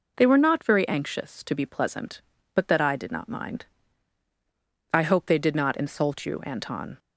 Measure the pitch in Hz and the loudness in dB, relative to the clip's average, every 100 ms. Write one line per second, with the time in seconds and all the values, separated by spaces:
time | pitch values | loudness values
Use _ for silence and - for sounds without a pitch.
0 | _ - 254 277 311 330 - 202 185 147 | _ 4 6 8 6 2 2 2 2 -2
1 | 147 - - - - 143 135 - - - | -4 -8 -10 -16 -6 -4 -4 -2 -4 -4
2 | - - _ _ _ - - 160 147 139 | -12 -14 _ _ _ -2 2 2 2 -2
3 | 87 80 - - - - - _ _ _ | -6 -8 -8 -10 -8 -10 -12 _ _ _
4 | _ _ _ _ _ _ _ _ _ 165 | _ _ _ _ _ _ _ _ _ 0
5 | 156 185 - 160 156 147 139 - 143 - | 2 0 2 0 2 0 -2 -2 -6 -2
6 | 147 143 - - - 123 - 98 78 135 | -2 -2 -6 -8 -6 -8 -8 -8 -10 -14
7 | _ | _